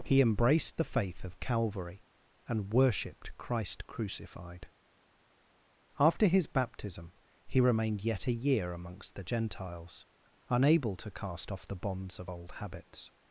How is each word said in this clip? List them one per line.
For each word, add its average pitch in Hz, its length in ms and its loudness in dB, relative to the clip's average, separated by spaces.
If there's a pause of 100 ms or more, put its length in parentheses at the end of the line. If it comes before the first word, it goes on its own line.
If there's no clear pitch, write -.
He 135 160 6
embraced 120 580 4
the 160 60 0
faith 101 400 -2
of 90 160 -8
Calvary, 101 640 -2 (440)
and 107 260 -2
worshipped - 640 2
Christ - 480 -4
crucified. 90 840 -8 (1300)
After 160 280 4
his 170 200 4
baptism 101 680 -4 (320)
he - 140 4
remained 113 440 2
yet 110 240 0
a 127 40 0
year 117 420 0
amongst 87 420 -10
the 95 80 -6
Gentiles, 92 840 -4 (440)
unable 131 460 4
to - 160 -8
cast - 400 -6
off - 160 -6
the 101 80 -4
bonds 95 440 -4
of 90 120 -8
old 87 240 -10
habits. - 580 -8 (200)